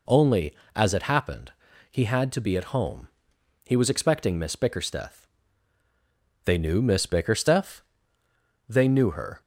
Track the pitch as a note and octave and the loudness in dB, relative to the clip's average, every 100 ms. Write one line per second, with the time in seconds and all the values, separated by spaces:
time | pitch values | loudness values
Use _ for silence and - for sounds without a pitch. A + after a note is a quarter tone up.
0 | - C3 D3 A2 D2+ - _ - G#2+ G2 | 4 4 6 2 -2 -10 _ 0 2 2
1 | - D3 - B1 A#1+ _ _ - _ - | 0 -2 -2 -12 -16 _ _ -20 _ -4
2 | A2 B2+ C3 B2+ G2+ F#2 - C3+ D#2+ B1+ | 0 0 -2 -4 -2 -4 -2 -4 -4 -8
3 | - _ _ _ _ _ _ B2 B2 C3 | -20 _ _ _ _ _ _ 0 0 0
4 | - D#3 G2+ E2+ D#2+ - B2+ F#2 - C#2 | 0 0 -2 -2 -6 -4 -4 -4 -8 -10
5 | - - _ _ _ _ _ _ _ _ | -12 -20 _ _ _ _ _ _ _ _
6 | _ _ _ _ - F2+ D#2+ F2+ B2+ F#2+ | _ _ _ _ -2 0 2 0 2 0
7 | - E2+ - A2 - F3+ - - _ _ | 0 -2 0 0 2 2 0 -18 _ _
8 | _ _ _ _ _ _ - A#2+ C3 C3+ | _ _ _ _ _ _ -2 2 4 4
9 | A#2 D2+ - - | 2 -2 -12 -14